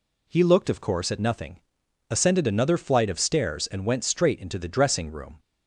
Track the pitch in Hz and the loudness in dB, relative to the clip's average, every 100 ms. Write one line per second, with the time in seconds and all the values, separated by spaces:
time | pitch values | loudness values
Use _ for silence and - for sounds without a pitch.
0 | _ _ _ 165 175 185 - 113 - 87 | _ _ _ 2 6 4 4 -4 -4 -4
1 | - 98 110 113 78 90 _ _ _ _ | -4 -2 -2 -2 -10 -16 _ _ _ _
2 | _ 113 180 185 135 101 139 170 - 127 | _ 0 2 2 2 0 2 0 2 2
3 | 107 85 - 156 95 76 - 98 98 123 | 2 -2 -2 0 -2 -4 -6 -4 -2 -2
4 | - - 170 107 90 95 87 123 135 - | -4 0 0 0 -6 -8 -4 0 0 0
5 | 78 78 67 76 _ _ | -6 -10 -14 -18 _ _